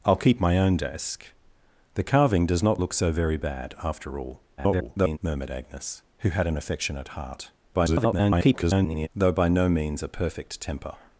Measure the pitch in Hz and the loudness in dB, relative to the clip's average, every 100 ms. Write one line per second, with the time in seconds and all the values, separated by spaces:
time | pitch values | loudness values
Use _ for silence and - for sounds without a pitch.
0 | - 92 131 120 87 90 95 90 69 71 | 2 4 4 4 2 4 4 2 -2 -8
1 | - - - - _ _ _ _ _ - | -10 -10 -16 -20 _ _ _ _ _ -8
2 | 92 139 143 95 87 87 107 107 90 - | 0 4 4 4 2 2 2 2 -2 0
3 | 90 82 80 80 78 67 65 - 80 - | 0 0 0 -2 -4 -6 -10 -8 -6 -6
4 | 69 69 65 - _ - 92 92 - - | -10 -10 -10 -14 _ -4 0 0 -2 0
5 | 92 78 85 71 67 65 - - - - | 0 0 -4 -4 -6 -8 -10 -12 -12 -12
6 | _ _ 101 87 85 76 - 80 - 69 | _ _ -2 0 -2 -2 -4 -6 -6 -8
7 | 65 - 67 65 - _ _ 92 82 82 | -10 -12 -12 -12 -16 _ _ 0 2 2
8 | 117 95 101 87 135 123 85 95 90 80 | 2 4 4 4 4 4 2 2 2 -2
9 | 78 101 95 87 85 90 90 85 76 76 | -6 2 2 4 2 4 4 2 0 -4
10 | 80 - 82 - - - - 71 76 - | -8 -4 -4 -6 -14 -12 -8 -8 -10 -16
11 | - | -20